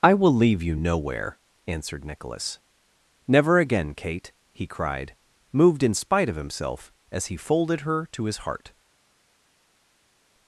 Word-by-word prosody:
'I 170 +4 +10
will 185 -6 +6
leave 115 -7 +4
you 85 -1 -2
nowhere,' 80 -1 -3 0.3
answered 75 -4 -7
Nicholas 75 -1 -8 0.7
'never 155 +6 +7
again, 110 - +1
Kate,' 85 +3 -8 0.2
he - - -8
cried, 70 -1 -6 0.4
moved 150 +1 +6
in 120 -4 +4
spite 195 - +2
of - - -5
himself 70 -2 -8 0.2
as - - -4
he - - -8
folded 165 +1 0
her 160 +1 -2
to 115 - -5
his 105 -1 -3
heart. - - -9
115 Hz, 135 wpm, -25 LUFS, -, 0.7 s, I